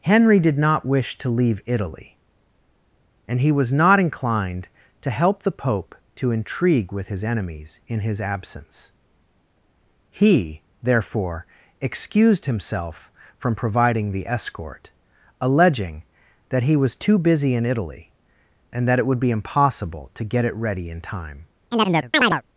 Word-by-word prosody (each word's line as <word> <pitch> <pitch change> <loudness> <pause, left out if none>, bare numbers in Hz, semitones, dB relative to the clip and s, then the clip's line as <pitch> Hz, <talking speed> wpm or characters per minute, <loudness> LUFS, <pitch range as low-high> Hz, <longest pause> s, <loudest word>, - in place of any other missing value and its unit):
Henry 215 +3 +6
did 165 -5 +2
not 155 -1 +2
wish 135 -1 -1
to 130 - -4
leave 115 -3 +1
Italy, 105 -9 -5 1.1
and 125 +3 -2
he 150 +4 +3
was 140 -4 +1
not 175 +8 +6
inclined 110 - -2 0.3
to - - -3
help 195 +4 +1
the 195 - 0
pope 105 - -4 0.2
to 125 - -2
intrigue 115 - 0
with 100 -1 -7
his 100 -1 -6
enemies 85 -9 -6
in 115 -2 -5
his 105 0 -3
absence. 100 -2 -7 1.2
He, 125 - +2 0.2
therefore, 105 -8 -1 0.3
excused 215 -3 +2
himself 95 - -5 0.3
from 120 -3 -2
providing 115 -1 +1
the 95 -1 -6
escort, 120 -1 -6 0.5
alleging 125 - +3 0.4
that 130 -2 -1
he 155 +2 +3
was 135 -3 +1
too 210 0 +3
busy 160 -7 +3
in 120 -1 0
Italy, 110 - -5 0.6
and 120 +1 -2
that 125 0 +4
it - - +1
would 130 -2 0
be 125 -2 +1
impossible 105 - 0
to 115 - -7
get 120 +3 -1
it 115 - -2
ready 100 -6 -5
in 85 +1 -11
time. 80 -5 -11
120 Hz, 140 wpm, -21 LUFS, 100-140 Hz, 1.2 s, Henry